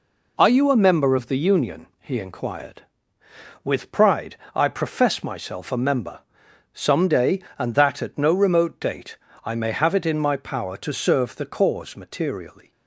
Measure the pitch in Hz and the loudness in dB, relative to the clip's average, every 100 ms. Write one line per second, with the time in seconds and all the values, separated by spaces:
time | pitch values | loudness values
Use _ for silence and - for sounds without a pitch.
0 | _ _ _ - 185 247 285 247 190 170 | _ _ _ 2 4 6 4 6 6 4
1 | 135 131 117 139 170 190 110 78 80 _ | 4 2 0 0 2 2 0 -8 -16 _
2 | - 123 95 - 120 87 62 - _ _ | -6 -6 -6 -8 -8 -8 -14 -18 _ _
3 | _ _ _ - - - 139 139 - - | _ _ _ -20 -20 -10 -2 -2 -2 4
4 | 208 131 76 - - - 143 - 147 - | 4 4 -4 -16 -8 -2 -2 -2 -8 0
5 | 247 - 131 92 - 95 - 123 135 135 | 0 0 -8 -8 -10 -10 -4 -2 0 -2
6 | 90 - _ _ _ _ _ - - 143 | -4 -14 _ _ _ _ _ -4 0 2
7 | 180 139 127 196 - - 123 117 143 - | 2 2 2 -2 -8 -6 -2 2 2 0
8 | 117 - 147 185 196 170 170 - 120 76 | -8 0 0 2 2 2 0 -2 -6 -6
9 | - - _ - 113 117 113 107 160 185 | -14 -20 _ -12 -6 -4 -4 0 0 0
10 | 165 151 147 139 - 131 95 95 - 135 | -2 -2 -2 -2 -4 -6 -6 -6 -8 -2
11 | - 143 123 - - - 190 101 82 107 | 2 2 0 -6 -12 0 0 0 -10 -16
12 | 92 - 156 101 82 - _ _ | -16 -6 -6 -6 -12 -18 _ _